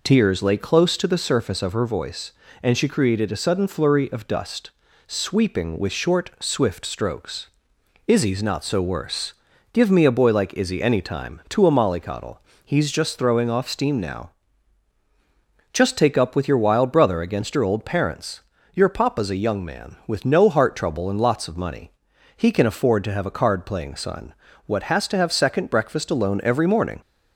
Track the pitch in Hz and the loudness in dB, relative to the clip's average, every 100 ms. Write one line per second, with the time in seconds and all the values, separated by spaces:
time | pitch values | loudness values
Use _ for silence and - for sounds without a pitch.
0 | - 135 101 95 98 104 - 160 175 - | 4 4 4 2 0 -2 2 2 4 0
1 | 185 180 - 123 - 95 95 110 117 101 | -2 -2 0 -2 -2 -6 -4 -2 -2 -4
2 | 69 - - _ - - 127 120 139 - | -6 -10 -14 _ -20 -4 0 0 0 2
3 | 131 110 104 104 - 180 196 - 151 143 | 2 2 -2 -2 -2 0 -2 0 2 2
4 | 139 120 107 - - - - _ _ _ | 0 -8 -6 -6 -6 -14 -16 _ _ _
5 | _ - - 202 214 - 82 82 98 - | _ -8 -2 0 0 -2 -4 -4 -4 -2
6 | - 180 170 _ - - 123 - - - | -2 -2 -4 _ -8 0 -2 -2 -12 -4
7 | 101 64 - - - _ _ _ _ _ | -4 -4 -12 -14 -14 _ _ _ _ _
8 | - 220 110 95 107 92 - 101 90 87 | 2 2 2 -2 -2 -4 -2 -2 0 -4
9 | 67 - - _ _ _ _ 226 226 185 | -6 -8 -10 _ _ _ _ 2 6 6
10 | 147 120 123 107 98 - 90 92 117 110 | 6 6 4 4 0 -4 -4 -2 0 0
11 | - 82 62 - _ - 180 139 104 87 | -2 -10 -10 -16 _ 2 4 4 2 -2
12 | - 62 60 - _ _ _ 143 147 156 | -6 -10 -12 -18 _ _ _ 0 0 -2
13 | 156 - 123 117 120 117 - - 139 135 | -4 -2 0 2 0 -2 -4 -4 -2 -2
14 | 80 58 - _ _ _ _ _ _ _ | -4 -8 -14 _ _ _ _ _ _ _
15 | _ _ _ _ _ _ _ - 254 - | _ _ _ _ _ _ _ 0 2 4
16 | 151 135 127 143 135 135 104 113 127 160 | 2 4 0 0 0 2 4 2 2 4
17 | 127 85 90 101 104 151 98 110 - 175 | 4 2 -4 -6 -4 -2 0 -2 -2 -2
18 | 110 - - - _ _ _ - 190 196 | -2 -4 -14 -16 _ _ _ 2 2 4
19 | 240 - 98 95 110 101 85 62 58 - | 0 0 -4 0 0 -2 -6 -12 -16 -16
20 | - 107 127 156 208 151 127 - 90 78 | -8 -4 2 6 6 4 2 0 -4 -4
21 | 92 101 120 117 - 82 90 65 - _ | -4 0 0 0 -6 -6 -8 -8 -16 _
22 | _ _ _ _ 233 214 120 - 131 110 | _ _ _ _ 0 4 2 2 2 2
23 | 101 101 95 - 120 95 - 95 73 85 | 0 -4 -6 0 0 0 -4 -8 -6 -10
24 | - 85 - _ _ _ - 101 - 170 | -10 -10 -14 _ _ _ -4 -4 0 -2
25 | - 196 170 - 135 - 180 113 - 156 | -2 -2 0 0 0 -2 -2 -2 -2 -8
26 | - 143 98 101 117 123 170 220 90 - | -4 -2 0 0 0 0 2 2 -2 -6
27 | _ _ _ | _ _ _